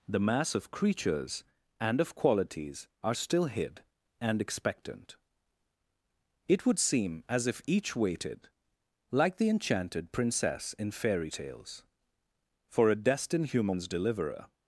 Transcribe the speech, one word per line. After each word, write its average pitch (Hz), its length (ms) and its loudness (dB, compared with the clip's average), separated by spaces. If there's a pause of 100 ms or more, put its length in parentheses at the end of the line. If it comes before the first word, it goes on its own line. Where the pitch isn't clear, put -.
The 101 120 0
mass 113 360 2
of - 160 -4
creatures 80 720 -2 (360)
and 113 220 0
of - 140 -2
qualities 85 720 0 (160)
are 110 100 0
still 175 340 0
hid 104 380 -4 (380)
and 110 200 0
expectant. - 760 -6 (1300)
It 185 180 2
would 240 140 4
seem 95 500 0
as 123 180 0
if - 200 -2
each 196 280 0
waited, 87 540 -2 (640)
like 160 260 2
the 220 120 2
enchanted 90 640 0
princess 117 680 -2
in 104 120 -2
fairy 87 400 -2
tales, 67 560 -12 (840)
for 113 220 6
a 104 60 4
destined 139 520 0
humans 95 420 0
deliverer. 92 600 -2 (200)